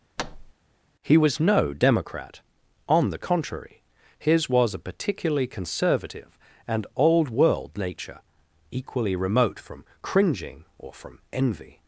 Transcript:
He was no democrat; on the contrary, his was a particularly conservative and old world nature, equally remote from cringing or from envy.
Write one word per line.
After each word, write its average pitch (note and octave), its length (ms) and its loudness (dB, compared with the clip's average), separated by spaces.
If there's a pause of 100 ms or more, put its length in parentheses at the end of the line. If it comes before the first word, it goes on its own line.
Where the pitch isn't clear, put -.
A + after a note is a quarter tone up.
(1040)
He D#3 140 4
was D3+ 240 2
no D3+ 320 2
democrat; E2 680 0 (480)
on D3 220 2
the D#2 80 -6
contrary, - 640 -4 (380)
his D#3+ 300 2
was B2 260 2
a F2 40 -8
particularly D3 680 -4
conservative F#2+ 880 -4 (300)
and A2 200 -2 (100)
old D#3+ 320 4
world G2+ 480 0
nature, F2+ 440 -8 (500)
equally A#2 460 -2
remote G2+ 420 2
from C#2+ 260 -16 (180)
cringing E2 600 0 (120)
or C2+ 160 -14
from - 260 -16 (140)
envy. E2+ 440 -2 (120)